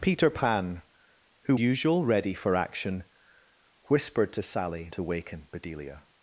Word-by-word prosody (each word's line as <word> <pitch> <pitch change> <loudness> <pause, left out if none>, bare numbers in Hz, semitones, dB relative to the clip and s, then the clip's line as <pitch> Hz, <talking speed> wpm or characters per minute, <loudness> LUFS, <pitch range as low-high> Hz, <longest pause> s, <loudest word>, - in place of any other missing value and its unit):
Peter 170 -5 +3
Pan, 90 -6 -2 0.6
who 135 - +3
usual, 135 +8 +2
ready 100 -4 +1
for 90 - -1
action, 95 +1 -3 0.8
whispered - - +1
to - - -2
Sally 85 -2 +1
to 90 - -6
waken 85 -2 -8
Bedelia. 75 -3 -13
95 Hz, 125 wpm, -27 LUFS, 85-120 Hz, 0.8 s, Peter